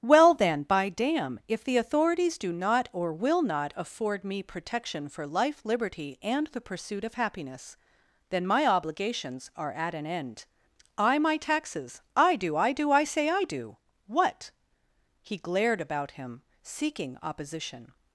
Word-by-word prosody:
Well, 315 +7 +11
then, 175 - +2
by 195 +6 +3
damn! 220 - -1
if 225 +1 -2
the 255 +1 0
authorities 330 +8 +2
do 185 - -4
not 225 +8 +2
or 175 -2 -3
will 285 - +2
not 145 - -2
afford 205 +2 -4
me 195 0 -5
protection 175 -5 -7
for 150 +1 -8
life, 240 - -1
liberty, 205 - -3
and 265 +9 0
the 255 -6 -9
pursuit 200 0 -8
of 225 - -7
happiness, 175 - -5 0.5
then 185 -1 -1
my 255 +10 +4
obligations 160 - -1
are 150 - -5
at 165 +1 -3
an 155 -2 -7
end; 155 -10 -7 0.5
I 250 +7 +4
my 310 0 +3
taxes. 305 - -3 0.2
I 330 +5 +7
do 170 - -3
I 240 - +4
do 295 +1 -1
I 285 +1 +7
say 300 0 0
I 380 +4 +2
do. - - -8 0.3
What?" 365 +1 0 0.7
He 210 - -7
glared 195 +6 +1
about 145 -2 -5
him, 125 -2 -13 0.2
seeking 295 - -5
opposition. 150 -5 -8
205 Hz, 160 wpm, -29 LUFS, -, 0.7 s, Well